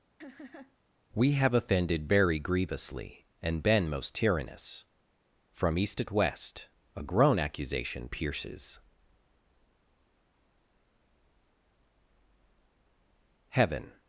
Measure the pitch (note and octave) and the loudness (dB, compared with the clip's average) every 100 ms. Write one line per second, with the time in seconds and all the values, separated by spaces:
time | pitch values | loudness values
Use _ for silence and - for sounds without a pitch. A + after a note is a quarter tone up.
0 | _ _ D4 B3 C#4 D4+ C4 _ _ _ | _ _ -20 -16 -18 -18 -20 _ _ _
1 | _ G2+ C3+ C#3+ C3+ A#2+ - F#2 E2+ E2 | _ 0 2 2 2 2 2 2 2 -2
2 | D2+ G2+ F#2 D#2+ D2+ F#2 F2 D2 - C2 | 4 6 6 2 0 0 0 -4 -4 -6
3 | G1+ - _ _ E2+ E2 G#2 A2 E2 C#2+ | -12 -16 _ _ -4 0 2 2 2 -2
4 | - - A2 E2 C2 - - - - _ | -4 0 0 0 -4 -8 -8 -8 -12 _
5 | _ _ _ _ _ - E2+ E2 G#2 - | _ _ _ _ _ -2 0 2 0 0
6 | - G2+ F2+ - - - - _ _ - | -2 0 0 0 -2 -2 -12 _ _ -12
7 | C#2+ F#2 C#3+ G#2 D2 - C2 C2+ A#1+ - | -2 4 4 4 0 -4 -4 -4 -4 -8
8 | A#1+ - D2 - - - - - _ _ | -10 -6 -4 -4 -8 -8 -8 -8 _ _
9 | _ _ _ _ _ _ _ _ _ _ | _ _ _ _ _ _ _ _ _ _
10 | _ _ _ _ _ _ _ _ _ _ | _ _ _ _ _ _ _ _ _ _
11 | _ _ _ _ _ _ _ _ _ _ | _ _ _ _ _ _ _ _ _ _
12 | _ _ _ _ _ _ _ _ _ _ | _ _ _ _ _ _ _ _ _ _
13 | _ _ _ _ _ B2+ G2+ C#2 A#1+ - | _ _ _ _ _ 0 2 0 -8 -20